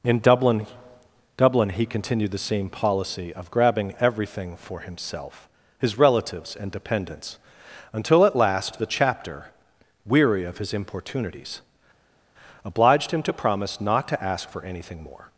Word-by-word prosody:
In 120 -1 +3
Dublin 125 -2 +4 0.7
Dublin 130 -5 +4
he 110 +5 -2
continued 110 -2 -3
the 100 - -5
same 100 -3 -2
policy 95 -4 -3
of 90 -2 -15
grabbing 110 -5 +2
everything 105 -7 -1
for - - -12
himself, 90 -1 -11 0.3
his 120 -2 -2
relatives 130 -7 +3
and 100 -1 -9
dependents 90 -6 -6 0.6
until 160 - +5
at 205 - +3
last 95 0 +1
the - - -3
chapter, - - -2 0.6
weary 115 -8 +4
of 90 0 -11
his 105 - -6
importunities, 100 -2 -7 1.0
obliged 130 +7 +4
him 165 -2 -1
to - - -2
promise 100 -1 -2
not 105 +2 0
to - - -4
ask 95 -2 -5
for - - -11
anything 90 -2 -12
more. 80 - -18
105 Hz, 140 wpm, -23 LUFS, 95-120 Hz, 1.0 s, until